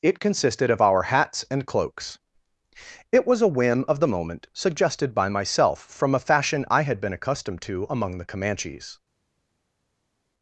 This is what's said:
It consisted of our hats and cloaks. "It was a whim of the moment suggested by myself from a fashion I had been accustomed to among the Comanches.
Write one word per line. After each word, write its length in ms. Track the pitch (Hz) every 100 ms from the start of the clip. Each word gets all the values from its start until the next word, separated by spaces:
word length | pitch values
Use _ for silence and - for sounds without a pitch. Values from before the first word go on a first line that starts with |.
It 180 | 160 190
consisted 520 | 208 - 131 - 123
of 100 | 110
our 220 | 104 95
hats 420 | 92 131 147 - -
and 160 | 135 131
cloaks. 500 | 107 80 - - - _ _ _ _ _ - - - _
"It 160 | 254 240
was 140 | 240
a 60 | 220
whim 380 | 131 123 120 135
of 120 | 143
the 80 | 156
moment 400 | 92 82 85 -
suggested 600 | - 190 151 175 - 135
by 160 | 110 98
myself 500 | 101 98 - 120 -
from 360 | - - 139
a 40 | 131
fashion 460 | - 147 135 147 -
I 120 | 135
had 180 | 147 107
been 120 | 101
accustomed 480 | 92 - 135 - 90
to 240 | - 92 104
among 280 | 131 101 90
the 80 | 85
Comanches. 760 | 98 101 98 85 69 - - _ _ _ _ _ _ _ _ _ _ _ _ _ _